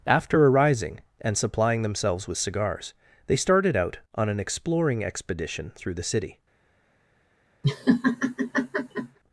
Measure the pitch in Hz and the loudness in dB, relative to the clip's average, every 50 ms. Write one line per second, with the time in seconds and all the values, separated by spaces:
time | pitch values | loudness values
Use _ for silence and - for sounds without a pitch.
0 | _ 135 127 147 - - - 160 147 139 131 135 143 151 139 113 87 76 - - | _ 4 2 2 4 2 4 6 6 6 6 6 4 4 2 0 -4 -8 -10 -14
1 | - _ _ _ - 117 104 - - 110 - - 110 117 117 113 113 107 101 - | -18 _ _ _ -4 -2 -2 -2 -2 -2 0 2 2 2 2 0 -2 -4 -4 -2
2 | - 104 90 90 - - - - - 101 87 101 104 98 85 - - - _ _ | -2 -2 -2 -2 -4 -6 -6 -4 -4 -4 -4 -4 -4 -4 -4 -6 -10 -16 _ _
3 | _ _ _ _ _ - 131 - - - 185 190 190 190 131 95 87 87 - - | _ _ _ _ _ -2 0 0 4 4 4 4 4 2 0 0 0 -2 -4 -12
4 | _ _ - - 107 107 101 104 95 - - - - 170 165 170 165 151 123 113 | _ _ -4 -2 -2 0 0 -4 -4 -6 -8 -6 -4 -2 0 2 2 2 0 0
5 | 98 92 - - - - 92 80 80 - - - 78 85 - - - 98 87 85 | -2 -4 -6 -8 -6 -6 -4 -4 -4 -6 -6 -8 -10 -10 -12 -8 -8 -6 -6 -4
6 | - - - 87 78 67 - _ _ _ _ _ _ _ _ _ _ _ _ _ | -4 -2 -2 -2 -2 -4 -12 _ _ _ _ _ _ _ _ _ _ _ _ _
7 | _ _ _ _ _ _ _ _ _ _ _ _ - 139 - - - 254 254 - | _ _ _ _ _ _ _ _ _ _ _ _ -4 -4 -4 0 2 2 2 4
8 | - 254 247 - - 254 247 - 269 247 - - 247 - - - 247 - - 226 | 2 0 0 0 -4 -6 -4 -4 -6 -2 -2 -4 -4 -2 -4 -6 -6 -4 -8 -10
9 | 240 - _ _ _ _ | -10 -10 _ _ _ _